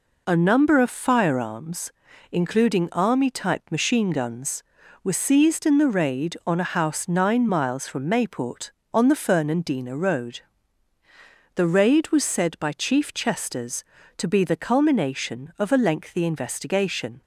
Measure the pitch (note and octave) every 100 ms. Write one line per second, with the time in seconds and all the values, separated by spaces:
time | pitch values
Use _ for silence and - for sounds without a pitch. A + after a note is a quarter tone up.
0 | _ _ - E3+ F3 B3 D4+ D4 B3 -
1 | - B3 F3+ B2+ A2+ A2 D#3 F3 - _
2 | _ - - F3 F3 A3 A#3 F#3 E3+ -
3 | G3+ C4 C4+ - F#3+ D#3 _ D#3+ - A#3+
4 | G3+ D3 A#2+ A#2 C#3 - _ _ - -
5 | G3 - - C#4 D#4 D#4 D#4+ C#4+ D4 F#3+
6 | D3 B2+ E3+ - - E3+ F3+ F#3 D#3 -
7 | - F3 F#3+ A#3+ A#3 F3 C3 C3 - C#3
8 | C#3+ A#3 A#3 - A#2+ - - _ _ A3
9 | B3 D4 - F3 D3+ E3+ E3+ C3 B2 C3+
10 | F#3+ D3 A#2+ - _ _ _ _ _ _
11 | _ - - _ _ - F3 F#3 G#3 D4+
12 | - D4+ - - E3+ - D3+ D3 - C#4
13 | - - - E3+ - B2+ A#2+ - - _
14 | - - F3+ G3+ F3+ E3 - B3+ D4+ B3
15 | C#3 C3+ - A#2+ C#3 - G3+ C4+ G#3 D#3
16 | - F3+ E3+ D#3 B2 - C#3+ F#3+ G3 -
17 | A2 B2